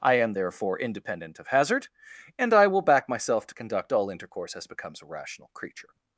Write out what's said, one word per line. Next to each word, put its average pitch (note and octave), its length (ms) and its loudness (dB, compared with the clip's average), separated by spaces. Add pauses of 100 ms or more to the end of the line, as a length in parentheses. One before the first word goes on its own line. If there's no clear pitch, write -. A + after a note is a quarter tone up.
I C3 140 4
am, A2+ 180 2
therefore, F#2+ 480 -4
independent F#2+ 600 -8
of - 100 -16
hazard, F3+ 400 2 (500)
and A#3+ 160 2
I G3+ 140 8
will F#3+ 140 2
back C#3+ 260 4
myself A#2 400 -2
to - 60 -20
conduct G#2+ 380 -4
all G2+ 180 2
intercourse F#2 440 -10
as F2 120 -14
becomes - 360 -14
a - 40 -20
rational D2 480 -14
creature.' - 340 -16 (300)